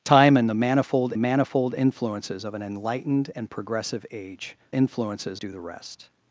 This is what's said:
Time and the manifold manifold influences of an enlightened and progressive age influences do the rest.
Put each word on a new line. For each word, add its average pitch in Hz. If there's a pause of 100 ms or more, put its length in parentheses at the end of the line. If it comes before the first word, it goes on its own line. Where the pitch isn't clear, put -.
Time 143
and 117
the 110
manifold 127
manifold 127
influences 107
of 104
an 104
enlightened 120
and 110
progressive 110
age 95 (140)
influences 104
do 98
the 92
rest. - (220)